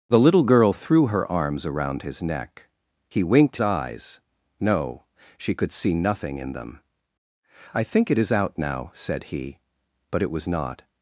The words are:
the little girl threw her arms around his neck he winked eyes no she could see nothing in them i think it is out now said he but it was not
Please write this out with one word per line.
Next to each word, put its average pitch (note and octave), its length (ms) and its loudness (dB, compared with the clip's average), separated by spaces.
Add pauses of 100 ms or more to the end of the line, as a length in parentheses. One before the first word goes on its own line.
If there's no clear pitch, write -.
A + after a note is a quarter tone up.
the A2+ 100 6
little E3 240 6
girl A2+ 300 6
threw D#3+ 340 2
her G#2 240 -2
arms D2 340 -2
around C#2 360 -4
his - 200 -10
neck D#2 460 -8 (420)
he G2 140 -2
winked C3 380 4
eyes C#2+ 580 -4 (400)
no D#2 440 -2 (340)
she - 160 -4
could - 180 -2
see F#2 220 -2
nothing E2+ 440 -2
in C2+ 140 -8
them A#1 280 -12 (960)
i A2+ 100 -2
think A3+ 260 0
it C#3+ 80 4
is A2+ 140 2
out G2+ 260 0
now C#2 360 -6
said - 300 -6
he C#2 340 -10 (540)
but F2 100 -2
it E2+ 100 -4
was D#2+ 160 -6
not D2 360 -6 (180)